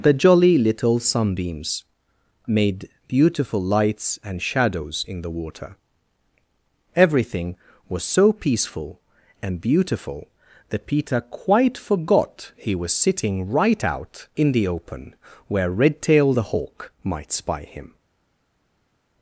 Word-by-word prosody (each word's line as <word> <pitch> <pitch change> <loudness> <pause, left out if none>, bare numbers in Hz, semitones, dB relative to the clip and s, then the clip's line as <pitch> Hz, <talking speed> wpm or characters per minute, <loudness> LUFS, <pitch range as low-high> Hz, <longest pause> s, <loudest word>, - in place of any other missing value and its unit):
The 150 -2 +7
Jolly 180 +4 +7
Little 115 +1 +2
Sunbeams 95 -10 -2 0.6
made 100 -3 0 0.2
beautiful 140 - +2
lights 105 +3 0
and 95 -4 -8
shadows 90 - -1
in 90 -2 -9
the 85 - -8
water. 80 -1 -10 1.2
Everything 120 - +2 0.3
was 90 -2 -6
so 205 - +5
peaceful 140 - -3 0.4
and 90 -3 -5
beautiful 165 - -1 0.4
that - - -6
Peter 145 -4 -1
quite 210 - +1
forgot 195 -7 0
he - - -4
was 85 -1 -1
sitting 100 - 0
right 220 - +2
out 75 -10 -5
in 150 -2 +3
the 110 -6 +1
open 85 -1 -9 0.3
where 95 -3 -1
Redtail 150 - +4
the 120 -5 0
Hawk - - -7
might - - -7
spy - - -3
him. - - -17
110 Hz, 115 wpm, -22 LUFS, 90-150 Hz, 1.2 s, The